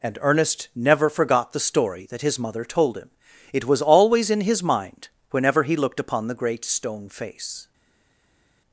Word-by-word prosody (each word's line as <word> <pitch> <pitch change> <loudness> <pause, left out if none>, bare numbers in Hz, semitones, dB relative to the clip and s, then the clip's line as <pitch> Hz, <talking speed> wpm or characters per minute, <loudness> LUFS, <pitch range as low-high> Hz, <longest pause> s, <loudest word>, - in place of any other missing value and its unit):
And 115 -3 -7
Ernest 150 +2 +1
never 150 +5 +4
forgot 140 -6 +1
the - - -4
story 95 +2 -1
that 120 0 -11
his 145 -2 -1
mother 115 0 -7
told - - 0
him. - - -15 0.4
It 135 -3 -2
was 140 +2 +2
always 210 +9 +6
in 215 -1 +1
his 210 -1 0
mind, 170 - -3 0.2
whenever 135 +4 +2
he 160 +3 -1
looked 135 -5 -3
upon 110 - -4
the 125 - -6
Great 115 -1 -5
Stone 105 -2 -4
Face. - - -11
140 Hz, 170 wpm, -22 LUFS, 120-155 Hz, 0.4 s, always